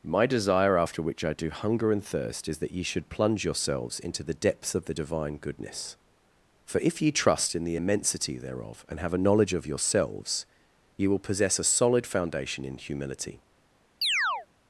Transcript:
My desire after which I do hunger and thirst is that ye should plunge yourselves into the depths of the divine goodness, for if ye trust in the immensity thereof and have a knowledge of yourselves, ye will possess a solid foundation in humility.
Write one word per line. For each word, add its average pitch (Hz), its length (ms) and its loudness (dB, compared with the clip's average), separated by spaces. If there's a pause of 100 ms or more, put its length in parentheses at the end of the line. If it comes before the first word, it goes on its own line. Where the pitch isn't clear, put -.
My 87 220 4
desire 98 540 4
after 85 200 0
which 80 240 -2
I 80 100 0
do 80 180 -4
hunger 107 400 0
and 104 120 0
thirst 65 460 -4
is 78 80 -4
that - 140 -4
ye 90 100 -4
should 85 280 -4
plunge 107 360 0
yourselves 69 540 -2
into - 240 -6
the 78 100 -4
depths - 400 0
of 87 120 -2
the 78 100 -4
divine 76 420 -4
goodness, - 640 -10 (680)
for - 160 -2
if - 220 0
ye 151 100 4
trust - 420 4
in 85 120 -2
the 85 100 0
immensity 87 640 -2
thereof 60 520 -10
and 80 100 -8
have 87 160 -2
a 92 80 2
knowledge 101 300 6
of 78 120 -2
yourselves, 67 800 -2 (520)
ye 98 100 2
will 98 100 2
possess 95 400 0
a 85 60 -4
solid 120 420 4
foundation 71 580 -4
in 67 140 -8
humility. 69 640 -8 (1300)